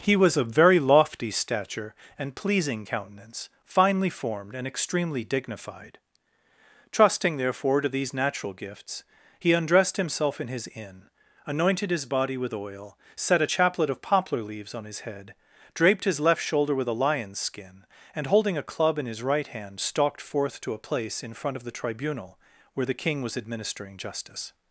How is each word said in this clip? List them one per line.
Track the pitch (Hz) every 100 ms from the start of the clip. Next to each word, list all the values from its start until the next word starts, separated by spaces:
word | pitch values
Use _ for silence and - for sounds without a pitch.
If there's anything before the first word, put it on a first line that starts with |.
He | -
was | 202 185
of | 147 117
very | 117 175 180
lofty | 135 147 147 - 113
stature | - - 110 95 - 107 - - -
and | 139
pleasing | 131 196 202 147 110
countenance, | 104 117 101 101 107 - - _ _
finely | - 190 190 190
formed, | - 123 104 101 127
and | 131
extremely | - - 180 170 139 107
dignified. | 135 127 101 - 95 104 - _ _ _ _ _ _ _ _ _
Trusting, | - 214 - 175 147
therefore, | 127 - 135 143
to | 139
these | 135 131
natural | 131 139 - 101
gifts, | 95 101 104 - - _ _ _ _
he | 170
undressed | 170 160 180 185 -
himself | 170 - 151 -
in | 123
his | 127 -
inn, | 117 101 92 92 _ _ _ -
anointed | 147 175 190 196
his | 170 127
body | 131 135 131
with | 123
oil, | 107 101 98 101 - _
set | - - 175
a |
chaplet | 151 - 180 175 156
of | 127
poplar | - 196 185 123
leaves | 107 107 101
on | 117
his | 107 104
head, | 120 101 101 - _ _ -
draped | - 170 202
his | 202 143
left | 156 165
shoulder | - 147 147
with | 135 120
a | 113
lion's | 135 147 101 98
skin, | - - 92 95 _ - -
and | - 135
holding | 208 208 165
a | -
club | - 160 151
in | 127
his | 110
right | 127 147 139
hand | 113 101 98
stalked | - - 147 -
forth | - 147 139 -
to | -
a | 110
place | - 139 110 -
in | 120
front | 113 147 127
of |
the | 120
tribunal | - 120 113 147 139 92 _ _ _ _
where | -
the | 127
king | 127 165 147
was | 120
administering | 127 107 113 107 - 98 98
justice. | 104 - - 107 - _ _